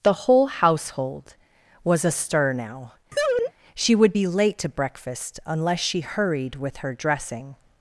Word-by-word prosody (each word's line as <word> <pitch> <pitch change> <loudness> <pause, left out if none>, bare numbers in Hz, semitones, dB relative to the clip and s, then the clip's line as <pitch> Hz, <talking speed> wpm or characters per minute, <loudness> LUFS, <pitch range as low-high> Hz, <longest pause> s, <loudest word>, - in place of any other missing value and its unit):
The 205 - +6
whole 255 +6 +5
household 150 - -1 0.5
was 170 -2 +2
astir 150 -4 +1
now. 125 +1 -10 0.8
She 235 - +4
would 220 -2 +6
be 200 -1 0
late 205 +3 +1
to 170 - -2
breakfast 130 -2 -7
unless 165 +2 -1
she 180 - 0
hurried 155 - -3
with 140 -1 -7
her 135 -2 -6
dressing. 135 -1 -4
155 Hz, 140 wpm, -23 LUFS, 130-185 Hz, 0.8 s, The